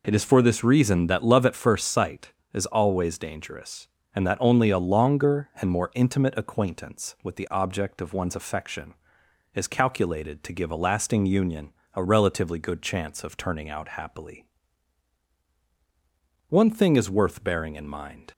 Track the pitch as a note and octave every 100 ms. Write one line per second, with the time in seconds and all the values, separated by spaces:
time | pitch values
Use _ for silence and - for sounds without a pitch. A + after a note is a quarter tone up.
0 | - G#2 - C3 A#2+ A2 A#2 C#3+ A2 F2+
1 | E2+ F#2 A2+ B2+ B2 - A#2+ G2+ - -
2 | F2+ - - _ _ - - A2 G#2 F#2
3 | E2+ E2 D#2+ D#2 - - - - - _
4 | _ G2+ F#2 G2+ A#2+ A#2+ A2 F#2 F2+ G2+
5 | B2+ C#3+ C#3+ C#3+ C#3+ - F#2+ F2 F2+ B2
6 | B2 C#3 C3+ - - - G2 - - -
7 | - - F#2 - F#2 F#2+ F#2 F#2+ G2 -
8 | F2 F#2+ F2 F2 - G2 - - D2 -
9 | _ _ _ _ _ - F#2 - C3 -
10 | F#2 D#2 D#2 D2 - F2 E2 D#2+ F2 G#2
11 | - A2 G2 G2 F#2 D#2 D2 _ _ -
12 | F#2 G#2+ G2+ - F2 E2+ - E2+ - F#2+
13 | D#2 - E2+ - G2 D#2+ D2+ D2+ D#2 -
14 | D#2 - D#2 - _ _ _ _ _ _
15 | _ _ _ _ _ _ _ _ _ _
16 | _ _ _ _ _ E3+ A3+ A3 F#3+ C#3
17 | G2 G2 F#2+ - G2 E2+ D#2 D2 D2 D2
18 | D2 - -